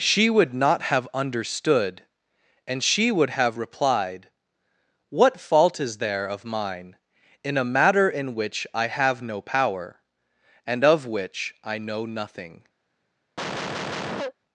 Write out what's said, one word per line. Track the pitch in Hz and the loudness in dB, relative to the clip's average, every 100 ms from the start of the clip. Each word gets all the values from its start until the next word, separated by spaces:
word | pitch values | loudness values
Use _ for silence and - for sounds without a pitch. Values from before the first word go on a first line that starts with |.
She | - 196 226 | 2 2 4
would | 220 151 | 4 2
not | 127 139 175 - | 2 2 2 2
have | 139 123 | 0 0
understood, | 131 139 117 107 - 160 131 98 92 _ _ _ _ _ _ | -6 -4 -4 -6 -4 2 2 2 -6 _ _ _ _ _ _
and | - 131 | -8 -4
she | - - 233 | 0 2 2
would | 196 131 | 2 2
have | 135 120 110 | 2 0 0
replied: | 113 - 139 117 92 92 95 _ _ _ _ _ _ _ _ | -10 0 2 2 -2 -8 -16 _ _ _ _ _ _ _ _
"What | 147 262 262 | 4 4 4
fault | - 156 175 170 | 2 4 4 2
is | 131 104 | -6 -2
there | 110 98 98 | -2 -2 -4
of | 101 117 | -6 -6
mine | 110 101 90 90 92 _ _ _ _ | -6 -4 -8 -14 -20 _ _ _ _
in | 143 143 | -4 -2
a | 123 | 2
matter | 131 165 196 190 | 4 6 6 2
in | 147 135 | 0 -6
which | 110 107 - - | -4 -4 -6 -6
I | 113 117 | -4 -4
have | 139 135 123 | 0 0 0
no | 120 104 | -6 -8
power | - 135 127 95 87 - _ _ _ _ _ _ - | -2 0 0 -2 -10 -16 _ _ _ _ _ _ -6
and | 123 139 | 2 4
of | 160 127 | 4 2
which | 107 92 - - - 107 | -4 -4 -8 -10 -10 -8
I | 110 | -8
know | 107 107 113 | -6 -6 -6
nothing?" | 110 104 - 87 85 _ _ _ _ _ _ _ - - - - - - - - - 269 _ _ | -6 -8 -10 -16 -18 _ _ _ _ _ _ _ -10 -8 -6 -6 -6 -6 -6 -6 -6 -6 _ _